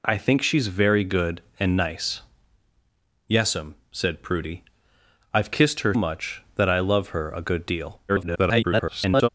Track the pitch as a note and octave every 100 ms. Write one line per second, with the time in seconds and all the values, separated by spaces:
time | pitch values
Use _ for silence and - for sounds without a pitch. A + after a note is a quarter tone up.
0 | - G#2+ - C3+ - D#3 A2 F#2 G2+ G#2
1 | F#2 F#2+ E2+ E2+ _ _ F#2+ F#2 E2+ E2
2 | - - - _ _ _ _ _ _ _
3 | _ _ _ A2 A2 - D#2 - _ -
4 | F2+ D#2+ - F2 D#2+ E2+ _ _ _ _
5 | _ _ _ A2 - - D3+ - G#2+ G#2+
6 | E2+ D#2+ - - _ - F#2+ F2+ F#2 G2+
7 | F#2 E2+ D#2 E2+ F2 F2 - E2+ D#2 -
8 | - G2 E2+ E2+ F#2 A#2 F#2 F2 D#2+ -
9 | G2 F#2 A#2